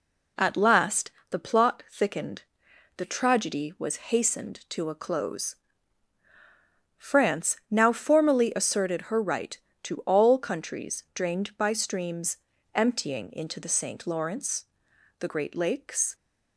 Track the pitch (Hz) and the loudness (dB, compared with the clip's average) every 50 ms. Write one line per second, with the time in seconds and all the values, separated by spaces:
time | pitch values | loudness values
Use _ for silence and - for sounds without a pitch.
0 | _ _ _ _ _ _ _ - 190 170 - 180 202 226 226 185 165 208 - - | _ _ _ _ _ _ _ 0 0 0 2 2 4 6 6 6 4 2 -2 -4
1 | - - _ _ _ _ - 175 - - - 220 226 247 - - - _ - - | -4 -6 _ _ _ _ -8 -6 -4 2 4 6 6 4 2 -2 -20 _ -2 -2
2 | 208 202 - 160 147 - - - _ _ _ _ _ _ - - _ _ _ - | -2 -2 0 -6 -8 -8 -10 -12 _ _ _ _ _ _ -20 -20 _ _ _ -12
3 | 180 - - - 254 254 254 233 220 156 - 143 147 151 185 _ - 151 - - | -10 -8 -6 -2 2 2 2 2 2 -2 -4 -6 -6 -6 -8 _ -6 -6 -6 -8
4 | - - 240 233 226 - - - - 208 - - - _ - - 165 156 156 156 | -4 0 0 2 2 0 -2 -2 -8 -10 -12 -16 -14 _ -6 -6 -4 -6 -6 _
5 | - - 175 151 101 82 - - - - - _ _ _ _ _ _ _ _ _ | -6 -4 -2 -2 -2 -4 -6 -6 -8 -8 -10 _ _ _ _ _ _ _ _ _
6 | _ _ _ _ _ _ _ - - _ _ _ _ _ _ _ _ _ _ _ | _ _ _ _ _ _ _ -20 -20 _ _ _ _ _ _ _ _ _ _ _
7 | - - - 277 254 170 143 160 170 - - - _ _ 214 214 226 233 233 - | -8 2 4 4 4 4 0 -2 -4 -4 -6 -6 _ _ 2 4 4 4 4 0
8 | - - 302 311 311 302 277 247 233 226 - - - - - 208 190 180 180 165 | 2 4 6 6 6 6 4 4 2 0 0 -2 -2 0 0 0 0 -2 -2 -6
9 | - - 220 226 214 175 147 113 90 - - - _ _ _ _ - - - - | -4 -2 -2 -2 0 0 -2 -4 -4 -10 -14 -20 _ _ _ _ -10 -8 -8 -6
10 | - - 185 202 220 233 254 262 254 - 185 160 151 - 147 - - - - - | 0 4 6 8 8 8 6 4 2 -4 -6 -6 -4 -8 -8 -8 -8 -8 -10 -12
11 | _ _ _ - 180 175 175 185 202 - _ - 214 208 220 220 - - - 185 | _ _ _ -4 -2 -2 0 -2 -4 -4 _ -2 0 0 0 -2 -4 -4 -4 -4
12 | 175 175 170 170 170 - - _ _ _ _ _ _ _ _ - 226 240 233 - | -4 -4 -6 -4 -6 -6 -6 _ _ _ _ _ _ _ _ 2 2 2 2 0
13 | - 147 135 117 98 - - - 160 156 - - - 170 - - 160 131 113 - | -6 -4 -6 -6 -8 -10 -8 -8 -8 -8 -8 -10 -6 -2 -2 -2 -2 -4 -10 -8
14 | - 170 170 160 156 160 190 285 311 - - - - _ _ _ _ _ _ _ | -6 -4 -2 -2 -2 -4 -4 -6 -6 -6 -6 -6 -10 _ _ _ _ _ _ _
15 | _ _ _ _ - 170 - 156 147 - - 170 175 165 254 277 _ - - - | _ _ _ _ -8 -4 -4 -4 -4 -4 -4 -2 -2 -2 -2 -4 _ -10 -4 -4
16 | - - - _ _ _ _ _ _ _ _ | -4 -4 -6 _ _ _ _ _ _ _ _